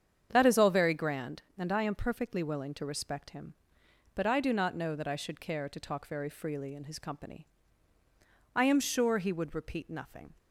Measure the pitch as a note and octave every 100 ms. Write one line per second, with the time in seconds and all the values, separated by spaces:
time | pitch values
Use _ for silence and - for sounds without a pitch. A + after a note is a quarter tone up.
0 | _ _ _ A#3+ B3+ A3 G#3 F#3 E3+ D#3
1 | D#3 C#3 B2+ D#3 _ - F3+ G3+ G#3+ G3+
2 | B3 A3+ A#3+ F#3 D3+ D3 C3+ D3 C#3+ D3
3 | - C#3+ - C#3+ D3 - _ _ _ _
4 | _ - G3 C4+ C4+ A3 F#3 - E3 D3+
5 | D3 C#3+ - D#3+ - D#3 C#3+ D#3 - C#3+
6 | - D3+ D3 - D#3+ D3 C#3 C#3+ D3 D#3
7 | - C#3+ - - - _ _ _ _ _
8 | _ _ _ _ _ - C4 C#4 - -
9 | A#3 A3 F#3 E3+ D#3+ E3 - E3+ - D#3+
10 | B2+ - D2 - _